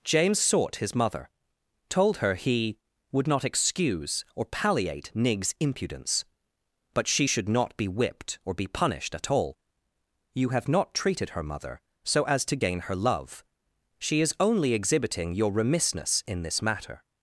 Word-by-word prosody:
James 175 +6 +4
sought 215 - +3
his - - -4
mother; - - -1 0.6
told 195 +1 +3
her 100 -3 +2
he 110 +1 -1 0.3
"would 135 +2 0
not 140 -3 +2
excuse 85 - +1
or - - -3
palliate 70 +1 -1
Nig's 110 -5 +1
impudence; 130 - -1 0.7
but - - 0
she 145 - +5
should 115 -5 +1
not 120 +2 +1
be 105 -3 -1
whipped 90 - -3
or 95 - -3
be 95 +2 -5
punished - - -2
at - - -6
all. - - +1 0.8
You 130 0 +1
have 125 +1 -2
not 195 +7 +2
treated 190 -3 0
her, 85 - -6
mother, 75 -1 -10 0.2
so - - +3
as - - +2
to - - -2
gain 90 -1 0
her 95 +3 -5
love; 90 - -2 0.6
she 155 - +1
is 160 -1 +3
only 190 - +3
exhibiting 100 - 0
your 105 +2 +1
remissness 125 +11 +2
in 90 - -6
this 80 - -1
matter." 110 -3 -4
115 Hz, 160 wpm, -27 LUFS, 95-155 Hz, 0.8 s, she